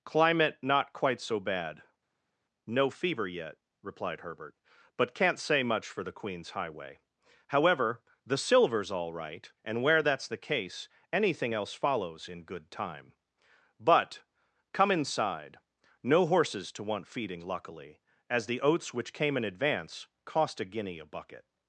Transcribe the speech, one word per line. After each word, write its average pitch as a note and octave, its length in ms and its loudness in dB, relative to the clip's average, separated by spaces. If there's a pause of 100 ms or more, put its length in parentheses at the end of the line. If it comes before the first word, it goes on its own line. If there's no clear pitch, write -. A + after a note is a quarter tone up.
"Climate D#3+ 600 4
not C#3 300 2
quite C3 280 0
so A2 180 -2
bad, F2+ 440 -4 (840)
no C3 240 0
fever C3 360 -4
yet," E2 300 -10 (240)
replied F#2+ 380 -6
Herbert, D#2 360 -12 (400)
"but - 200 0
can't F3+ 240 2
say C#3+ 240 2
much A2+ 240 0
for - 160 -8
the F2 80 -8
Queen's F2+ 400 -8
Highway. D2+ 480 -10 (480)
However, C#3+ 560 4 (240)
the C3+ 100 0
silver's A#2+ 540 4
all F2 200 -4
right, E2 400 -10 (120)
and A2 180 -2
where D#3 220 4
that's C#3+ 260 0
the A2+ 80 -6
case, G#2 500 -6 (260)
anything D#3+ 420 0
else G#2 220 -2
follows F#2+ 560 -2
in F2 140 -12
good E2 280 -12
time. D2+ 440 -8 (600)
But, A#2+ 440 4 (500)
come G3 200 4
inside, G2+ 680 -2 (420)
no E3 240 6
horses D3+ 460 2
to G#2+ 120 -12
want G2+ 220 -4
feeding, F2+ 400 -8
luckily, E2 540 -10 (300)
as A#2+ 160 0
the A#2+ 160 -4
oats D#3+ 320 2
which A#2+ 180 -4
came D3 240 0
in A#2+ 80 0
advance, G2 640 -4 (160)
cost - 380 -2
a G2+ 40 -4
guinea F#2+ 340 -6
a D2+ 60 -16
bucket." D2+ 380 -14 (240)